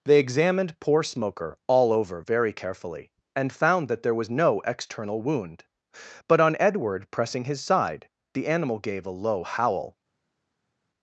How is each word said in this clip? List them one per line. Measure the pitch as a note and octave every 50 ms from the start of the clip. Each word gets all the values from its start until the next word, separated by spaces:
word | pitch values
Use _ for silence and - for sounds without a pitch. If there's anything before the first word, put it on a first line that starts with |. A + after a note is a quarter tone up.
| _
They | C#3 D3 C#3+
examined | C3+ B2 B2 C#3+ E3 F#3 F#3 F#3+ F#3+ F3 D#3 _
poor | - D3+ D3 D#3 D#3
Smoker | - - A#2+ A2 G2+ F#2 - E2 D#2 - _ _
all | - B2+ B2+ B2+ A2+ A2
over | A2+ G#2+ F2 F2+ E2+
very | D#2+ - A2+ A#2 A#2+ G#2+
carefully, | G2+ - - F#2 F#2+ - - F2+ D#2+ D2 - _ _ _ _ _ _
and | C3+ C3+ C3
found | - - D#3 D#3+ F3+ F#3 D#3 A#2+
that | A#2+ A2+
there | - B2 A2+
was | A2+ A2+ G#2
no | A#2+ C#3 E3+ D3+ A2+ G2
external | - - B2 - - _ - - A2 G2+ G#2+ A2+
wound; | A2 C#3 D#3+ B2+ F#2 E2 D#2+ - - _ _ _ _ _ _ - - - - - _ -
but | E3 D#3+
on | D#3+ D#3+ D#3 -
Edward | E3+ G#3 G3 G3+ B2+ G#2 F#2+ F#2 G2 _
pressing | - - A#2 - - B2+ A#2+
his | C#3 D3 C3+
side, | - - F#3+ F3+ A2+ E2+ D#2 C#2 - _ _ _ _ _
the | _ C3+ -
animal | D3 D#3+ E3+ E3 C3 A2+ G#2
gave | - A2 G2 F#2+ F2
a | F#2+
low | F#2 F#2 G2+ A2+ G#2+ F#2
howl. | E2+ - - - A#2 A#2+ G2 E2+ - - _ _ _ _ _ _ _ _ _ _ _ _ _ _ _ _ _ _ _ _ _ _